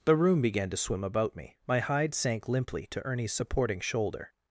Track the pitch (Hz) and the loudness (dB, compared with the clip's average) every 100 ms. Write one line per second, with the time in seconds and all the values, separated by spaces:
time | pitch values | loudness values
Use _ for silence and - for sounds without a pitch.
0 | - 156 180 175 120 104 95 92 - 95 | 4 6 6 4 4 2 -2 -2 -2 -2
1 | 98 107 110 82 71 _ - 127 113 143 | -2 0 -2 -4 -14 _ -2 -2 0 0
2 | 156 - 127 113 - 127 123 - - - | 0 -2 -2 -2 -2 -2 -2 -6 -6 -8
3 | 135 123 113 - 120 - 120 92 - 117 | -4 -4 -4 -4 0 0 0 -2 -2 -2
4 | 101 - - _ _ | -2 -4 -12 _ _